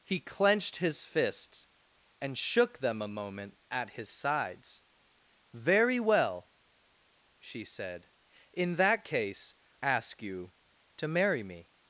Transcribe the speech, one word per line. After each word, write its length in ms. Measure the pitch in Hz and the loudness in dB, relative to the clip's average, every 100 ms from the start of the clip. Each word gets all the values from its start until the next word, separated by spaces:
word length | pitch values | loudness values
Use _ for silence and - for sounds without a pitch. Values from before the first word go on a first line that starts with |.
he 160 | - 185 | -2 -4
clenched 580 | - - 196 208 - - | -4 2 4 6 2 0
his 260 | 180 151 | 0 0
fists 640 | - 160 117 - - - - _ _ _ _ _ | 0 0 2 2 -2 -6 -14 _ _ _ _ _
and 180 | 139 127 | -6 -2
shook 420 | - 233 240 - | 2 4 2 0
them 220 | 127 110 | -2 -2
a 60 | 107 | -6
moment 500 | 104 101 98 101 - _ | -6 -6 -8 -12 -14 _
at 220 | 127 113 | -6 -6
his 180 | - 107 | -6 -4
sides. 760 | - 143 147 101 95 - - _ _ _ _ _ _ _ | -2 0 -2 -2 -8 -12 -12 _ _ _ _ _ _ _
"Very 460 | 117 120 202 240 247 | -4 2 4 4 2
well," 520 | 220 202 117 90 - _ _ _ _ _ _ _ _ _ | 4 4 4 -2 -12 _ _ _ _ _ _ _ _ _
she 240 | - 117 | -12 -10
said. 420 | 101 - 95 87 - _ _ - - | -8 -6 -6 -8 -14 _ _ -20 -12
"In 220 | - 175 | -2 -2
that 280 | 170 190 226 | 4 4 2
case 500 | - 139 101 101 - - _ _ | 0 0 0 -4 -8 -10 _ _
ask 400 | 139 127 - - | 0 2 0 -2
you 300 | 104 92 90 _ _ _ _ - | -6 -8 -10 _ _ _ _ -6
to 120 | 151 | -2
marry 360 | 165 202 147 | 2 2 0
me." 280 | 98 85 85 _ | -4 -12 -18 _